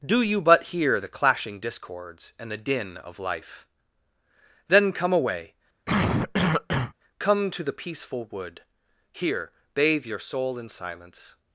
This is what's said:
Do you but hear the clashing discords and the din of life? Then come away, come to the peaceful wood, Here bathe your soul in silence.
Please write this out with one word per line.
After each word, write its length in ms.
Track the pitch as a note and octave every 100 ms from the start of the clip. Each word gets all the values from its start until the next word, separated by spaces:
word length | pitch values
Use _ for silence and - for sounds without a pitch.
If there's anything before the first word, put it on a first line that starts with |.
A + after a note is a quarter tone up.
Do 200 | C#3 A#3+
you 180 | A3 G#3
but 220 | E3 E3+
hear 360 | - F3 D3 A2
the 120 | F#2+
clashing 480 | - C#3 B2 A2+ G2+
discords 720 | A#2 - - F2 F2 E2+ - -
and 120 | A#2
the 60 | G#2+
din 400 | A2+ C3 G2 F2
of 220 | - F2+
life? 480 | F#2 E2+ - - _ _ _ _ _ _ _ _ _ _ -
Then 260 | F#3+ G3+
come 200 | F#3 F3+
away, 400 | F3+ B2 F2+ E2 _ _ _ - G#3 - - - F#3+ F3+ D#3+ - C#3 A#2+ _ _ _
come 320 | G3 G3+ G3
to 120 | -
the 80 | C#3+
peaceful 540 | - F3+ - - B2
wood, 380 | A2 G2+ F2+ E2+ _ _ _ _ _
Here 400 | - F3 G#2+ E2 _ _
bathe 320 | - D3+ D#3
your 140 | B2 G#2
soul 400 | - C3+ C3 B2
in 80 | A2+
silence. 720 | - F2+ E2+ F2 - - _ _